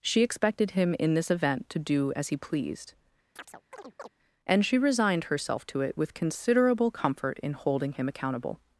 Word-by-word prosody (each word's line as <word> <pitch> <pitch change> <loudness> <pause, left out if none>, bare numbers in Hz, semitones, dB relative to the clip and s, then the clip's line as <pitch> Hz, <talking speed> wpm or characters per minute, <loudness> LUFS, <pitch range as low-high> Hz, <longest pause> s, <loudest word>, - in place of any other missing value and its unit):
She 230 -1 +4
expected 215 -3 +1
him 180 -2 +2
in 160 0 +1
this 165 +2 0
event 145 -7 0
to 175 - -4
do 145 -3 0
as 145 0 -4
he 150 - -2
pleased, 145 +1 -6 1.5
and 195 +3 +5
she 255 +6 +3
resigned 220 -11 +3
herself 145 -1 -3
to 135 - -4
it 135 - -2
with 155 +1 -3
considerable 240 +7 +3
comfort 135 -9 -3
in 140 +3 -4
holding 140 0 -2
him 130 -1 -3
accountable. 130 -3 -5
160 Hz, 165 wpm, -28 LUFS, 140-215 Hz, 1.5 s, and